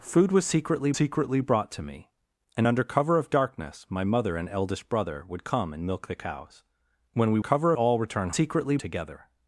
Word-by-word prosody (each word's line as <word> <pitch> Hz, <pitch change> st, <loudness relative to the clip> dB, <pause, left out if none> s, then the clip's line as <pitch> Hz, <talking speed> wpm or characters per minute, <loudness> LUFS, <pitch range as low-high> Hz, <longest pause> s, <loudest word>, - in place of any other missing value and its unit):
Food 180 Hz, +3 st, +4 dB
was 190 Hz, -1 st, +5 dB
secretly 155 Hz, -3 st, +1 dB
secretly 140 Hz, -2 st, +1 dB
brought 115 Hz, -6 st, +1 dB
to -, -, -9 dB
me, 70 Hz, -1 st, -14 dB, 0.5 s
and 115 Hz, +1 st, +4 dB
under 120 Hz, +2 st, +3 dB
cover 155 Hz, +6 st, +2 dB
of 155 Hz, -, -2 dB
darkness, 135 Hz, -2 st, -1 dB
my 95 Hz, 0 st, -3 dB
mother 105 Hz, -5 st, +1 dB
and 85 Hz, +2 st, -5 dB
eldest 95 Hz, 0 st, -4 dB
brother 75 Hz, +3 st, -3 dB
would 90 Hz, 0 st, -10 dB
come 75 Hz, -, -2 dB
and 85 Hz, +3 st, -8 dB
milk 95 Hz, 0 st, -5 dB
the -, -, -6 dB
cows, -, -, -11 dB, 0.5 s
when 115 Hz, -1 st, +2 dB
we 110 Hz, -, +3 dB
cover 145 Hz, +9 st, +3 dB
all 120 Hz, -3 st, +3 dB
return 105 Hz, -5 st, -3 dB
secretly 155 Hz, -2 st, +1 dB
together. 85 Hz, -, -7 dB
120 Hz, 190 wpm, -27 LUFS, 95-145 Hz, 0.5 s, was